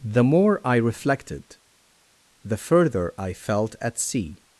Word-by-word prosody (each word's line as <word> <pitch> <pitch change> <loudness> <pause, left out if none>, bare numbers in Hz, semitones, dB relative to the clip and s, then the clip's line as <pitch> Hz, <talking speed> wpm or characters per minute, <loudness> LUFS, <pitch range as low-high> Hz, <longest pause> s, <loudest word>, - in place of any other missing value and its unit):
The 120 +2 +2
more 185 +9 +4
I 125 -1 +3
reflected, 115 - -3 0.8
the 110 - -4
further 150 - +2
I 95 -2 -7
felt 105 +2 -3
at 115 0 -6
sea. 115 - -4
115 Hz, 130 wpm, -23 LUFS, 105-140 Hz, 0.8 s, more